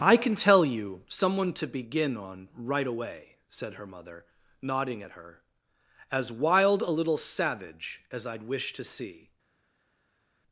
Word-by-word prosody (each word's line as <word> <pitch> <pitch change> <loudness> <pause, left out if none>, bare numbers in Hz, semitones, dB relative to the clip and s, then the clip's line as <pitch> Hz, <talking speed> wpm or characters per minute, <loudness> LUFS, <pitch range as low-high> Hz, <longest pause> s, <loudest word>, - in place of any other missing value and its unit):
"I 230 - +9
can 240 -1 0
tell 195 -3 +8
you 105 -8 -5
someone 190 -1 +1
to 155 - -2
begin 135 +1 -3
on 95 -2 -14
right 135 +3 -2
away," 120 -1 -8
said - - -7
her 105 - -13
mother, 85 -3 -17 0.3
nodding 130 -4 -4
at 100 - -16
her. - - -20 0.7
"As 130 -2 -1
wild 190 - +4
a - - -1
little 160 -1 +1
savage 80 - -1
as - - -5
I'd 115 -3 -8
wish 130 +3 -3
to - - -7
see. - - -5
130 Hz, 150 wpm, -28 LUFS, 110-165 Hz, 0.7 s, I